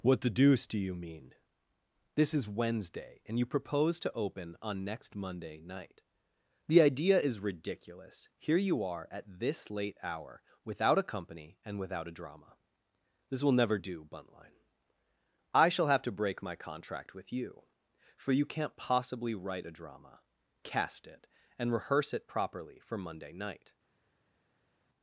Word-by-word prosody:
"What 130 +2 +5
the 125 - +2
deuce 135 +2 +7
do 110 - -2
you 95 -2 -2
mean? 80 -6 -12 0.8
This 155 +1 +4
is 140 -8 +1
Wednesday, 110 -3 -3
and 115 - -3
you 125 - +3
propose 150 +5 +1
to - - -2
open 95 -6 -5
on 105 -3 -5
next 105 +3 -8
Monday 90 -6 -8
night. 90 +2 -13 0.7
The 170 +2 +10
idea 155 +6 +6
is 125 -7 0
ridiculous. 95 -5 -8
Here 160 +2 +3
you 190 -1 +2
are 90 -2 -5
at - - -9
this 100 - -4
late 105 -1 -4
hour - - -7 0.2
without - - +4
a - - +5
company 80 +2 -10
and 105 -2 -7
without 85 -3 -5
a 85 0 -11
drama. 80 -5 -14 0.7
This 130 0 -3
will 145 - +6
never 120 -4 +5
do, 90 -5 -7
Buntline. - - -18 0.9
I 165 - +10
shall 170 -2 +3
have 140 -1 +6
to 125 - -3
break 100 -3 -2
my - - -6
contract - - -10
with 95 +4 -14
you, 125 0 -6 0.5
for 135 - -2
you 145 +2 +5
can't 155 -1 -4
possibly 125 -2 0
write 95 -2 -6
a 85 - -10
drama, 80 -4 -17 0.4
cast - - -2
it, - - -20 0.3
and 120 0 0
rehearse 140 +7 +2
it - - -3
properly - - -5
for 115 - -6
Monday 85 -4 -10
night. 100 +1 -9
105 Hz, 160 wpm, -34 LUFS, 90-135 Hz, 0.9 s, The